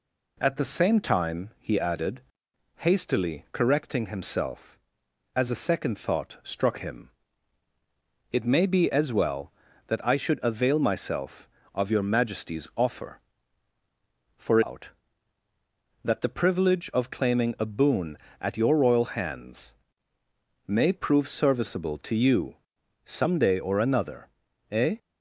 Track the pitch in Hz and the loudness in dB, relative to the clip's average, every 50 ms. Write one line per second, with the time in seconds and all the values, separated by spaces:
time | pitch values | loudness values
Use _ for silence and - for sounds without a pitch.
0 | _ _ _ _ _ _ _ _ - 135 135 - 139 - - - 170 202 226 214 | _ _ _ _ _ _ _ _ -2 -2 0 0 0 2 4 4 4 4 4 2
1 | - - 113 90 85 82 82 85 92 107 _ _ _ - 107 98 82 87 85 78 | 2 2 2 2 2 0 -2 -4 -6 -10 _ _ _ 0 0 0 0 0 -2 -2
2 | 80 90 123 - _ _ _ _ _ _ _ _ _ _ _ _ - 170 190 190 | -2 -4 -4 -6 _ _ _ _ _ _ _ _ _ _ _ _ 0 0 0 0
3 | - - 139 107 90 85 78 73 - _ - - 120 123 143 151 - _ - 127 | 0 0 0 0 0 -2 -4 -8 -12 _ -4 -2 2 2 2 0 -2 _ -4 -4
4 | 113 92 - 95 92 - - 92 78 65 64 - - - - _ _ _ _ _ | -4 -4 -6 -6 -4 -2 -2 -2 -2 -2 -6 -10 -18 -20 -20 _ _ _ _ _
5 | _ _ _ _ _ _ _ 127 131 117 123 - - - 170 - - 135 107 - | _ _ _ _ _ _ _ 0 0 0 0 0 0 0 0 0 0 -4 -4 -4
6 | - - 90 78 67 _ - - _ - - - - 95 - - - 80 64 58 | -2 -2 -2 -2 -2 _ -16 -16 _ -8 -2 0 0 0 0 -2 -10 -10 -10 -12
7 | 57 - _ _ _ _ _ _ _ _ _ _ _ _ _ _ _ _ _ _ | -18 -20 _ _ _ _ _ _ _ _ _ _ _ _ _ _ _ _ _ _
8 | _ _ _ _ _ _ - 123 107 120 127 156 185 190 180 185 175 - - 143 | _ _ _ _ _ _ -4 -2 2 2 2 2 2 2 2 2 2 4 2 0
9 | 156 139 117 104 87 76 69 71 71 - _ _ _ _ _ _ _ - 113 110 | 0 2 0 0 2 0 -2 -6 -8 -12 _ _ _ _ _ _ _ -6 -6 -2
10 | - 120 135 139 - - 151 - - 120 110 107 123 127 147 160 143 110 95 87 | 0 0 0 0 2 -2 -2 0 0 -2 0 2 0 2 2 2 2 0 0 0
11 | - - 82 71 69 64 - - - _ _ _ _ _ - 95 98 98 107 104 | -2 -4 -4 -4 -6 -8 -14 -20 -20 _ _ _ _ _ -4 -4 -2 0 0 0
12 | 98 101 107 117 123 110 98 - - - 82 80 - - _ 107 123 123 - - | 2 2 2 0 0 0 -2 -6 -4 -4 -6 -8 -8 -8 _ -2 -2 -2 -2 -8
13 | - - 76 - _ _ _ _ _ _ _ _ _ _ _ _ _ _ _ _ | -14 -14 -14 -20 _ _ _ _ _ _ _ _ _ _ _ _ _ _ _ _
14 | _ _ _ _ _ _ _ _ - - 117 113 110 - 64 - - - _ _ | _ _ _ _ _ _ _ _ -2 2 2 2 2 0 -4 -14 -18 -20 _ _
15 | _ _ _ _ _ _ _ _ _ _ _ _ _ _ _ _ _ _ _ _ | _ _ _ _ _ _ _ _ _ _ _ _ _ _ _ _ _ _ _ _
16 | - 113 113 - - 123 - - 175 185 180 180 190 185 185 175 - - - 127 | -2 -2 -2 0 -2 -4 -2 2 0 2 2 4 2 2 2 2 -2 -2 -2 -2
17 | 127 - - - 135 123 123 120 117 117 117 - 113 110 104 107 139 147 131 98 | -2 -2 -4 -2 0 2 2 2 0 0 0 -2 -4 -4 0 2 2 4 4 0
18 | 85 80 73 - - - - _ - 101 - 110 110 123 156 156 135 123 120 120 | -2 -4 -10 -12 -18 -20 -14 _ -6 -6 -2 0 2 2 4 4 4 4 4 2
19 | 120 - - 113 95 80 67 62 62 62 62 - - - _ _ _ _ _ _ | 2 0 -4 -6 -4 -4 -6 -8 -12 -14 -14 -14 -14 -14 _ _ _ _ _ _
20 | _ _ _ _ _ _ _ _ _ _ _ _ _ - 101 110 131 170 190 _ | _ _ _ _ _ _ _ _ _ _ _ _ _ -2 0 2 2 2 0 _
21 | - - 147 147 139 - - - - 139 135 123 117 - - 92 80 80 76 76 | 0 2 2 2 2 0 -2 2 2 2 2 2 -2 -4 -4 -4 -4 -4 -6 -6
22 | - - 117 110 120 131 127 98 76 65 - _ _ _ _ _ _ _ _ _ | -4 -2 0 2 4 4 4 2 0 -4 -10 _ _ _ _ _ _ _ _ _
23 | _ - - - 127 160 180 160 120 98 92 92 69 90 98 101 113 131 135 117 | _ -4 0 0 2 2 2 2 2 2 2 0 -2 -2 0 0 0 2 0 0
24 | 87 73 65 - - _ _ _ _ _ _ _ _ _ 104 110 123 156 214 226 | -2 -4 -8 -14 -18 _ _ _ _ _ _ _ _ _ -2 0 0 0 -2 -6
25 | _ _ _ _ | _ _ _ _